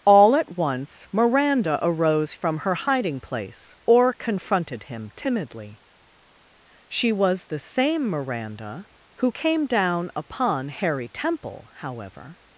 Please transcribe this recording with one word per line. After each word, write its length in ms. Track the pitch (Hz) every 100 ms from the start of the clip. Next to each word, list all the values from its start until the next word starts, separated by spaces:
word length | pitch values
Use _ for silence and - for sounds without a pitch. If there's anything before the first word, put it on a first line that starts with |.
All 300 | - 202 208
at 220 | 285 - 180
once 500 | 156 127 147 - -
Miranda 640 | 196 233 262 285 269 165 147
arose 520 | 170 160 160 156 151
from 260 | - 170 156
her 140 | 190
hiding 460 | 175 - 262 190 135
place 580 | - 120 95 - - -
or 280 | - 233 247
confronted 720 | - - 196 - 190 165 117
him 280 | - 117 107
timidly. 640 | - 269 240 143 113 107 107 _ _ _ _ _ _ _ _ _ - _
She 220 | - 233
was 340 | 202 190 185
the 140 | - 151
same 500 | - - 277 320 247
Miranda 760 | 156 131 120 110 107 107 131 208 _ _
who 160 | - 254
came 380 | - 320 320 294
down 440 | 226 180 175 175
upon 540 | - - - 247 143 139
Harry 400 | 139 180 139 120
Temple, 600 | - 320 339 - - 101
however. 640 | - 143 120 98 - 110 175 _